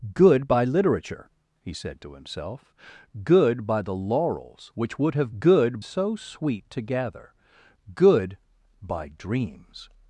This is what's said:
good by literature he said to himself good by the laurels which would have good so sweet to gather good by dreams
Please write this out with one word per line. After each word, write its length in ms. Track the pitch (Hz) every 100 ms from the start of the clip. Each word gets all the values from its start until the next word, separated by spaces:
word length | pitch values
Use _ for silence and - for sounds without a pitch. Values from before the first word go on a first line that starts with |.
| 107
good 320 | 92 185 135 139
by 160 | 123
literature 640 | 127 156 196 98 - - - _ _ _
he 120 | 92
said 280 | 82 82 71
to 140 | 76
himself 580 | 69 78 - 78 127 _ _ - - _ 110
good 440 | 98 185 131 120 107
by 160 | 107
the 100 | 101
laurels 760 | 95 98 123 165 82 64 - -
which 240 | - 113 -
would 160 | 151
have 220 | 143 127 107
good 440 | 160 185 120 120
so 360 | - - 202 226
sweet 520 | - - 151 107 _
to 100 | -
gather 520 | 110 127 123 - - _ _ _ _ _ -
good 420 | 92 190 143 92 98 _ _ _ _
by 280 | 92 87 73
dreams 800 | 73 90 123 104 65 - - - _